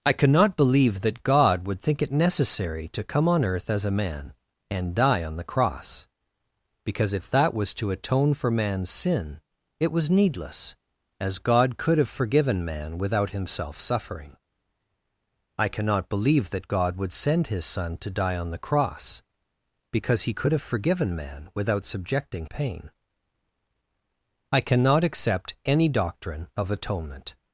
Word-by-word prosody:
I 140 - +5
cannot 170 +9 +5
believe 130 -8 +4
that 110 +3 -2
God 135 -10 +4
would 100 -2 -4
think 150 +7 -1
it 150 - -1
necessary 125 - +2
to 105 - -5
come 145 +8 0
on 170 -6 +3
earth 95 0 -4
as 105 -1 0
a 100 - -1
man, 80 -9 -4 0.3
and 90 -3 -5
die 130 -7 +3
on 80 0 -8
the 85 - -7
Cross. - - -3 0.8
Because 105 -2 -1
if 95 -3 -5
that 140 +5 +3
was 105 -3 0
to 105 -4 -2
atone 130 +9 +2
for 140 -3 -2
man's 100 -5 -1
sin, 80 - 0 0.4
it 165 +1 +1
was 165 -1 0
needless, 190 -4 +1 0.4
as 95 0 -1
God 120 +4 +3
could 165 -1 +2
have 150 - +2
forgiven 130 - +1
man 80 0 -7
without 100 +2 -1
Himself 95 -3 -4
suffering. 70 -1 -4 1.2
I - - +1
cannot 105 -3 -2
believe 110 - +2
that 95 - -7
God 90 -2 -1
would 95 -2 -5
send 160 +2 +3
His 90 -7 0
son 85 -3 +1
to 105 - -8
die 95 -2 -2
on 85 -1 -6
the 85 - -7
Cross. 145 +7 -2 0.7
Because - - +2
He - - -2
could 140 - -1
have 155 -3 0
forgiven 120 - -1
man 75 +1 -11
without 100 0 -2
subjecting 95 - -2
Pain. 135 - -7 1.6
I - - +5
cannot 135 +5 +4
accept 145 - +2
any 155 +4 +4
doctrine 85 - -4
of 100 -1 -3
atonement. 80 -9 -6
105 Hz, 155 wpm, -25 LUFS, 90-140 Hz, 1.6 s, I